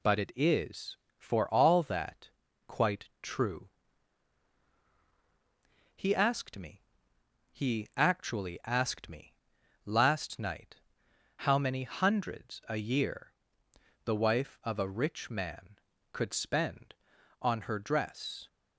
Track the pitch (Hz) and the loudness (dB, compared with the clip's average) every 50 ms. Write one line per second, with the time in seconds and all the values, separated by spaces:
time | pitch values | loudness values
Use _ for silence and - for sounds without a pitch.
0 | _ 107 104 101 101 - - 123 143 170 156 101 78 - - - - - - _ | _ 4 4 4 0 -4 -2 0 2 2 2 2 0 -4 -10 -14 -14 -14 -16 _
1 | _ _ _ _ - - 120 113 104 - - 117 135 156 175 180 160 - 95 85 | _ _ _ _ -4 0 2 2 2 4 4 6 6 8 6 4 2 0 -2 -2
2 | 76 - - _ - - _ _ _ _ _ _ _ - - - 117 107 101 - | -2 -4 -10 _ -20 -20 _ _ _ _ _ _ _ -16 0 0 2 2 2 -4
3 | - - _ _ - - - - 123 104 85 78 - - _ _ _ _ _ _ | -10 -20 _ _ -12 -10 -2 -2 -2 -2 -2 -8 -14 -18 _ _ _ _ _ _
4 | _ _ _ _ _ _ _ _ _ _ _ _ _ _ _ _ _ _ _ _ | _ _ _ _ _ _ _ _ _ _ _ _ _ _ _ _ _ _ _ _
5 | _ _ _ _ _ _ _ _ _ _ _ _ _ _ _ _ _ _ _ - | _ _ _ _ _ _ _ _ _ _ _ _ _ _ _ _ _ _ _ -4
6 | - 190 196 185 202 233 240 - - - - 101 87 78 92 - _ _ _ _ | 0 0 2 4 2 2 0 -4 -10 -12 -12 -12 -12 -12 -14 -20 _ _ _ _
7 | _ _ _ _ _ _ _ _ _ _ _ - 143 131 117 110 104 - _ 127 | _ _ _ _ _ _ _ _ _ _ _ -4 -2 0 0 -2 -4 -6 _ 2
8 | 143 175 180 - - - - 104 95 90 87 - - 117 120 127 127 - - - | 2 2 2 0 -4 -6 -4 -4 -4 -6 -8 -10 -6 -2 0 0 0 0 -4 -8
9 | - - 85 87 - - _ _ _ _ _ _ _ _ _ _ _ 101 107 113 | -10 -14 -14 -16 -16 -20 _ _ _ _ _ _ _ _ _ _ _ 0 4 6
10 | 123 139 156 151 - - - - 110 95 80 - - _ - _ _ _ _ _ | 6 6 4 0 -6 -10 -8 -6 -6 -6 -6 -8 -12 _ -20 _ _ _ _ _
11 | _ _ _ _ _ _ _ - - 147 139 143 139 131 131 131 127 - - - | _ _ _ _ _ _ _ -4 0 2 2 2 2 0 -2 -4 -6 -8 -2 2
12 | 185 196 220 208 - - 80 - - - - - - - 110 110 107 110 127 143 | 2 2 2 2 -2 -4 -10 -12 -14 -18 -18 -16 -8 -6 -4 -4 -2 0 2 2
13 | 127 87 - - - - _ _ _ _ _ _ _ _ _ - _ _ _ _ | 2 0 -2 -8 -12 -18 _ _ _ _ _ _ _ _ _ -20 _ _ _ _
14 | _ - 110 104 113 110 113 123 139 - - _ - 117 110 104 98 98 95 107 | _ -2 0 4 4 4 4 2 0 -2 -10 _ -6 -4 0 0 -2 -2 0 -2
15 | 135 165 _ - - - 117 101 92 82 78 - 92 - 104 _ _ _ _ _ | -2 -2 _ -8 -10 -6 -4 -4 -4 -4 -6 -10 -16 -20 -20 _ _ _ _ _
16 | _ _ - - 120 107 - - - - - 151 165 117 - - - _ - _ | _ _ -4 -4 -4 -2 -2 -8 -4 0 0 0 0 0 -4 -10 -18 _ -20 _
17 | _ _ _ _ _ _ _ _ - 123 117 113 - - 110 101 101 - 147 147 | _ _ _ _ _ _ _ _ 0 0 0 0 -2 -4 -4 -4 -2 0 0 0
18 | 101 - - - - - - - - _ _ _ _ _ _ | 0 -2 -8 -12 -12 -12 -12 -12 -16 _ _ _ _ _ _